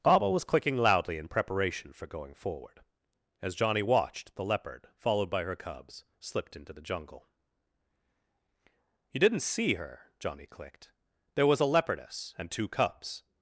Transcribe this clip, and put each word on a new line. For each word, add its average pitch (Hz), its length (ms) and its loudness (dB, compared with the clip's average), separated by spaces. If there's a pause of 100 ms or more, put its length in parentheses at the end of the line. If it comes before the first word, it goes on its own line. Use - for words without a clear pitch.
Baba 190 260 6
was 185 140 2
clicking 143 360 0
loudly 92 400 4
in 78 100 -10
preparation 95 640 -2
for - 140 -12
going 73 280 -10
forward. - 480 -10 (600)
As 95 140 -6
Johnny 107 260 0
watched, 104 540 0
the 95 80 -6
leopard, 92 520 -4
followed 104 340 0
by 92 140 -2
her 90 120 -6
cubs, 65 480 -14 (160)
slipped - 360 -6
into 73 160 -16
the 78 100 -16
jungle. 78 440 -10 (1800)
"You - 80 -6
didn't 196 300 4
see 208 260 0
her," 73 460 -10
Johnny 71 260 -6
clicked. - 460 -18 (420)
"There 143 140 4
was 147 120 4
a 143 100 4
leopardess 104 680 0
and 85 120 -8
two 107 180 -4
cubs." - 560 -4 (180)